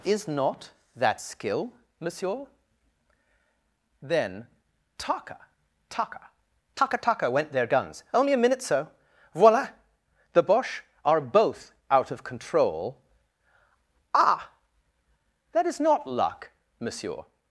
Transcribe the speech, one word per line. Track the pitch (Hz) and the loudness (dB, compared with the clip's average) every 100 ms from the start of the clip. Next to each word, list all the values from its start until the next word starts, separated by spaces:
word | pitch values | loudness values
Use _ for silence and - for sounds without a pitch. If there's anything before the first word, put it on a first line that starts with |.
Is | 175 208 - | -2 -4 -4
not | 143 139 165 - _ _ | -2 -2 -4 -20 _ _
that | 117 120 104 | -2 -2 -2
skill, | - - 107 113 233 _ _ _ | -10 -10 -6 -4 -6 _ _ _
Monsieur? | 165 - 185 233 285 _ _ _ _ _ _ _ _ _ _ _ _ _ _ _ | -10 -6 -8 -8 -12 _ _ _ _ _ _ _ _ _ _ _ _ _ _ _
Then, | 135 165 107 92 117 _ _ _ _ - | -2 -2 -2 -8 -18 _ _ _ _ -14
taka | - 349 - - - _ _ _ _ | -6 -6 -6 -20 -20 _ _ _ _
taka | - 220 - - _ _ _ _ | -6 -6 -8 -20 _ _ _ _
taka | - - 247 | -2 0 2
taka | - 214 135 | 0 0 0
went | 131 156 | 0 0
their | 135 113 | -2 2
guns. | 139 87 76 _ | 0 0 -12 _
Only | 226 277 | 0 2
a | 262 | 2
minute | 240 254 | 2 0
so. | - 139 156 _ _ _ _ | 0 -2 -2 _ _ _ _
Voila! | 151 220 226 240 - _ _ _ _ _ | 6 6 6 -2 -14 _ _ _ _ _
The | 175 | 2
Boche | 160 214 240 - _ _ | 4 2 2 -12 _ _
are | 143 160 | 0 0
both | 131 196 185 - - _ _ | 4 4 4 -2 -18 _ _
out | 135 120 | 0 0
of | 127 | -10
control. | - 123 - 165 117 78 104 139 _ _ _ _ _ _ _ _ _ _ _ | -12 -14 -2 0 2 0 -10 -12 _ _ _ _ _ _ _ _ _ _ _
Ah, | 285 214 90 - _ _ _ _ _ _ _ _ _ _ | 2 2 0 -6 _ _ _ _ _ _ _ _ _ _
that | 320 | -2
is | 349 - | -2 0
not | 311 294 - | 0 0 -2
luck, | 123 85 - - _ _ _ | -2 -2 -4 -20 _ _ _
Monsieur. | 113 - 98 65 - _ _ | -10 -8 -10 -10 -14 _ _